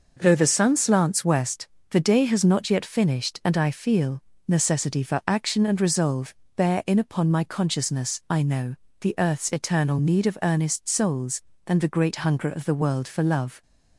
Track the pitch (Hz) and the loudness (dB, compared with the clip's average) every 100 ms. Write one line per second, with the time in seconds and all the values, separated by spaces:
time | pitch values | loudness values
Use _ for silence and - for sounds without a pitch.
0 | _ - 180 165 156 - 214 294 - 202 | _ 0 4 4 4 4 2 2 2 4
1 | 165 - 170 147 127 - - - _ 185 | 2 0 2 0 0 -8 -14 -20 _ 0
2 | 165 233 262 220 185 190 - 190 - - | 4 2 4 4 4 2 2 -2 -2 0
3 | 190 127 - - 180 165 151 - - 208 | 0 0 -6 -4 -2 0 0 -2 0 0
4 | 139 135 - - - 170 - 156 147 143 | 0 -4 -12 -12 -2 0 2 -2 -2 -4
5 | 131 139 - 208 - 214 214 196 185 160 | -2 -4 -2 -4 -2 0 0 2 0 0
6 | 160 131 131 - - - 180 180 - 196 | 0 -2 -6 -14 -12 -2 0 0 0 0
7 | 220 - 160 165 165 - 175 - 135 135 | 0 -2 0 0 -2 -2 -2 -2 -4 -4
8 | 127 - _ 160 143 135 123 131 - _ | -4 -8 _ -2 0 -2 -4 -10 -18 _
9 | 190 - 175 147 - 170 - 170 143 139 | -6 0 -2 -2 -4 -6 -2 0 2 0
10 | 147 180 208 190 180 160 156 - - - | 2 2 0 -2 -2 0 -2 -4 -6 -2
11 | 208 135 127 - - - - 180 160 170 | 0 -2 -6 -10 -12 -18 -2 0 0 0
12 | 160 - 160 143 151 165 147 143 147 135 | 0 0 -2 0 -2 -4 -4 0 0 -2
13 | 131 - 160 151 127 - _ _ _ | -4 -2 0 0 -2 -10 _ _ _